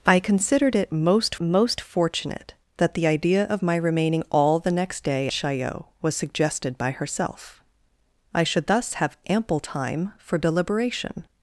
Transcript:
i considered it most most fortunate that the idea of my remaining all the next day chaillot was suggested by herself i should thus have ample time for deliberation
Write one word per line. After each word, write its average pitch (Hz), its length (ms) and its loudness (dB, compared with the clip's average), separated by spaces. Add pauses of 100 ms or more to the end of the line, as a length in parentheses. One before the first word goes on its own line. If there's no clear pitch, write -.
i 185 140 6
considered 226 560 2
it 196 160 0
most 170 480 2
most 185 420 2
fortunate - 720 -4 (240)
that 170 160 2
the 165 120 0
idea 170 400 2
of 208 160 -2
my 170 140 0
remaining 165 540 2
all 151 300 4
the 175 120 0
next 180 320 -2
day 135 260 0
chaillot 135 560 -4 (160)
was 156 140 0
suggested 151 600 -2
by 127 140 -2
herself - 720 -8 (720)
i 170 80 2
should 160 260 0
thus 226 280 0
have - 220 -2 (100)
ample 180 340 0
time 151 580 -6
for - 200 -4
deliberation 175 840 -2 (180)